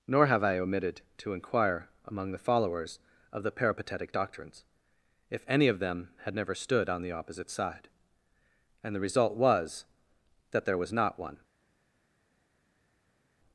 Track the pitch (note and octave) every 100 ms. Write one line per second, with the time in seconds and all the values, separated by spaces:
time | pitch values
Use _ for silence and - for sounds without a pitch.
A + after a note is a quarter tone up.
0 | - C3+ C#3+ A#2 G2+ F#2 F#2 G2 F2 -
1 | _ - G#2+ F#2 - A#2+ G#2 E2+ - _
2 | - G2+ F#2+ F#2 - A#2+ G2+ E2+ D#2+ -
3 | _ _ _ G#2+ G2+ - A#2 G2+ - G2
4 | F2 G2 G2 - D#2 - _ _ _ _
5 | _ _ _ A2 - C3+ C#3 G2 F#2 F2
6 | F2+ - - G2+ F#2+ F#2 - B2 F#2+ F2+
7 | F2+ E2 D#2 E2+ E2+ - F#2 E2+ - _
8 | _ _ _ _ _ _ _ _ A2 G2+
9 | G2 B2+ A2+ A2+ C3 G2+ D#2+ - - _
10 | _ _ _ _ _ A2+ - F#2 F2 A2+
11 | G#2 - D#2 C#2+ _ _ _ _ _ _
12 | _ _ _ _ _ _ _ _ _ _
13 | _ _ _ _ _